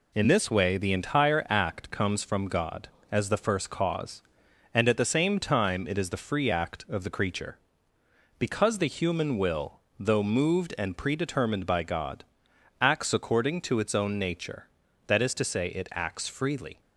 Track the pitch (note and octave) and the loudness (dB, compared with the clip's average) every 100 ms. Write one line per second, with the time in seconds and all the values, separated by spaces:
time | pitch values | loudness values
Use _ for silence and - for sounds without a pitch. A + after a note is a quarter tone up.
0 | _ G#2+ G#2+ G3+ - G#2+ F#2 F#2+ G2 F#2+ | _ 2 4 4 4 4 4 2 0 0
1 | - D3 D3 D3+ - G#2+ E2+ - - - | 2 2 4 2 2 2 2 -4 -14 -2
2 | G#2 G2+ - G2+ F#2+ F2 D#2+ - - _ | 0 0 -2 -2 0 -2 -2 -8 -16 _
3 | _ G#2 G2 G#2+ - G2 - - F#2+ - | _ -2 0 0 0 -2 -4 -2 -2 -2
4 | - - _ _ _ _ _ A#2 A#2+ D#3 | -8 -14 _ _ _ _ _ 2 4 4
5 | B2+ D#3+ F#3 G3+ - C#3 G2 F#2 E2 G2+ | 2 2 2 0 2 2 2 0 -2 -4
6 | F#2 - - D3 C3 E2+ E2+ - - G#2 | -2 -6 -4 -2 0 0 -2 -8 -8 -6
7 | F#2 - G2 - - - _ _ _ _ | -6 -2 -4 -4 -12 -14 _ _ _ _
8 | _ _ _ _ A#2 - G#3+ G#3+ D#3 - | _ _ _ _ -4 4 2 4 -4 0
9 | E3 E3 D3+ A2+ F#2 D#2 C#2+ - _ - | -2 0 0 2 0 0 -4 -10 _ -4
10 | G2+ G#2+ G2+ A#2 D3+ F3 F3 - F#2+ F2+ | 2 2 4 2 4 2 -2 -4 -4 -2
11 | C#3+ D#3 F3 - A#2 G#2 F2 F2 D#2+ E2+ | -4 -2 -2 0 0 -2 0 -2 0 -4
12 | C#2 - - _ _ _ _ _ C3 D#3 | -4 -10 -18 _ _ _ _ _ 2 2
13 | - A2+ - A#2 B2 F3 - A#2 G#2+ G#2+ | 0 -2 2 0 2 -4 -2 -2 0 0
14 | G2+ G2+ F#2 E2+ - - - _ _ _ | 0 -2 -4 -4 -10 -12 -18 _ _ _
15 | - G#2 B2+ - - G2 F2 F#2 F2+ F2 | 0 2 2 0 -2 -2 -4 -6 -6 -6
16 | E2 - - - C3+ C#3+ E2 - _ | -6 -6 -12 -6 -4 -4 -10 -16 _